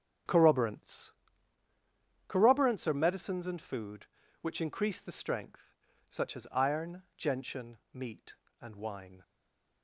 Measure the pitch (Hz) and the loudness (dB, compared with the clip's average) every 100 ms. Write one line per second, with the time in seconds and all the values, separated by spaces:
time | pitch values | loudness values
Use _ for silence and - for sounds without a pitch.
0 | _ _ - 170 160 131 113 107 - - | _ _ 2 8 8 6 0 -2 -12 -12
1 | - _ _ _ _ _ _ _ _ _ | -12 _ _ _ _ _ _ _ _ _
2 | _ _ _ 185 226 262 269 220 170 139 | _ _ _ 4 6 6 4 2 0 2
3 | 165 180 - 185 175 170 - 127 104 104 | 2 0 -6 -4 -4 -8 -6 -6 -6 -10
4 | - _ _ _ 165 - 160 - 208 - | -16 _ _ _ -6 -4 -4 0 -2 -2
5 | - - - 117 101 - _ _ _ _ | -8 -8 -4 -4 -6 -20 _ _ _ _
6 | _ - 143 127 113 127 135 151 165 180 | _ -4 -4 -4 -4 0 2 0 -6 -12
7 | _ _ 151 131 131 135 120 117 _ 131 | _ _ -2 -2 -4 -10 -10 -16 _ -8
8 | 127 101 - - _ _ 120 101 110 101 | -8 -8 -18 -20 _ _ -14 -6 -6 -6
9 | 95 92 _ _ _ _ _ _ | -12 -20 _ _ _ _ _ _